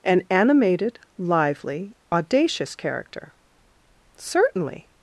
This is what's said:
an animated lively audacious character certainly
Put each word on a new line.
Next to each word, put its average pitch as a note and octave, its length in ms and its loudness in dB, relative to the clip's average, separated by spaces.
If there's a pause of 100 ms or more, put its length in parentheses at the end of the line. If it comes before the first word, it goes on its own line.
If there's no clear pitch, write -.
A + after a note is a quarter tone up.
an F3+ 260 2
animated G#3 680 2 (180)
lively E3 760 -2 (160)
audacious F3 640 -2
character - 600 -10 (800)
certainly - 720 -2 (140)